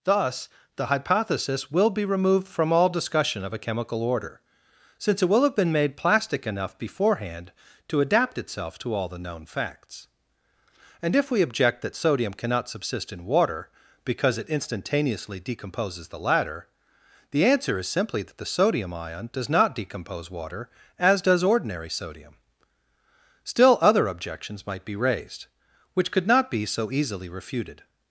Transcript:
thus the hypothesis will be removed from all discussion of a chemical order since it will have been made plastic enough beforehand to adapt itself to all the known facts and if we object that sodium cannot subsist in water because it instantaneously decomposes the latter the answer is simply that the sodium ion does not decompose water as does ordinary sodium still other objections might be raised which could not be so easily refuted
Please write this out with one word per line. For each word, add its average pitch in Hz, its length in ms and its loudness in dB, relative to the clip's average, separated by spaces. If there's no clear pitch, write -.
thus 185 460 0
the 127 120 -4
hypothesis 139 800 0
will 185 200 4
be 208 160 0
removed 190 420 2
from 160 260 0
all 175 160 6
discussion 156 540 -2
of 95 100 -4
a 110 60 -6
chemical 113 420 -4
order 117 400 -2
since - 240 0
it 180 80 4
will 226 140 6
have 285 120 2
been 175 160 4
made 147 260 2
plastic 185 500 0
enough 98 300 -4
beforehand 98 760 -2
to 147 140 2
adapt 208 360 2
itself 92 420 -6
to 120 140 -4
all 95 160 0
the 87 100 -8
known 85 260 -8
facts - 640 -8
and 175 140 -2
if 277 140 2
we 220 140 2
object 127 400 0
that 107 120 -8
sodium 123 380 0
cannot 120 340 -2
subsist - 460 -8
in 87 120 -12
water 107 440 0
because 123 360 0
it 107 100 -10
instantaneously 123 920 -2
decomposes 92 680 -8
the 80 120 -12
latter 95 480 -2
the 147 160 2
answer 196 320 2
is 92 100 -6
simply 165 360 -2
that - 160 -16
the - 60 -10
sodium 139 500 0
ion 82 360 -8
does 117 180 -6
not 170 260 2
decompose 90 560 -8
water 87 400 -10
as 185 240 4
does 180 220 4
ordinary 117 480 0
sodium 76 460 -10
still 254 380 6
other 180 260 6
objections 90 580 -8
might 95 180 -6
be 104 120 -8
raised 104 500 -2
which 180 180 0
could 175 140 2
not 254 240 4
be 107 160 -2
so 110 240 -2
easily 113 400 -4
refuted 92 540 -8